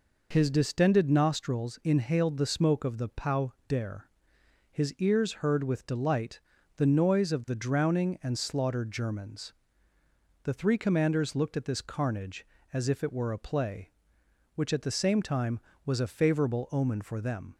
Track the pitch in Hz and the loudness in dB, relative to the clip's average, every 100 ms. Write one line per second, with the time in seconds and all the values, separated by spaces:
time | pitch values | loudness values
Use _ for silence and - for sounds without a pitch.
0 | _ _ _ 156 147 143 143 - 180 196 | _ _ _ 2 4 2 0 4 6 6
1 | 147 147 156 147 - 120 117 - 160 147 | 6 4 4 0 -4 -4 -4 -4 0 2
2 | 120 165 165 143 139 - 165 143 135 113 | 2 0 0 0 -2 2 2 2 -2 -4
3 | 117 - 143 135 131 _ _ 131 104 98 | -6 -6 -4 -2 -4 _ _ -4 -4 -10
4 | - _ _ _ _ _ _ - 143 - | -16 _ _ _ _ _ _ -4 -4 0
5 | 185 214 220 - 147 147 135 127 - 123 | 2 2 0 -2 0 0 0 -4 -4 -2
6 | 139 131 117 - _ _ _ - 139 147 | 0 -2 -4 -14 _ _ _ 2 4 6
7 | 175 196 190 151 120 120 120 143 156 175 | 4 4 2 -2 -4 -6 0 0 2 2
8 | 180 185 131 123 - 143 131 123 110 104 | 0 -2 -4 -4 -4 -2 -2 -2 -4 -4
9 | 113 104 98 107 - _ _ _ _ _ | -4 -4 -8 -14 -18 _ _ _ _ _
10 | _ _ _ _ - 131 190 226 208 170 | _ _ _ _ -8 -2 0 0 2 2
11 | 156 156 147 135 151 156 139 131 - - | 2 2 0 -2 -2 -4 -4 -6 -6 -2
12 | 143 107 95 - - _ _ 135 123 139 | -2 -2 -8 -12 -18 _ _ -4 -2 -2
13 | - 123 117 110 - 147 117 98 95 _ | -2 -4 -4 -6 -4 -2 -2 -6 -14 _
14 | _ _ _ _ _ - 151 147 135 - | _ _ _ _ _ -6 -2 -2 -2 -2
15 | 185 208 - 139 117 117 _ _ - 123 | 0 0 0 -2 -2 -4 _ _ -4 -2
16 | 123 - 160 151 135 120 127 139 131 107 | -2 2 2 4 0 0 -2 0 0 -2
17 | - 113 117 110 92 | -6 -6 -6 -6 -10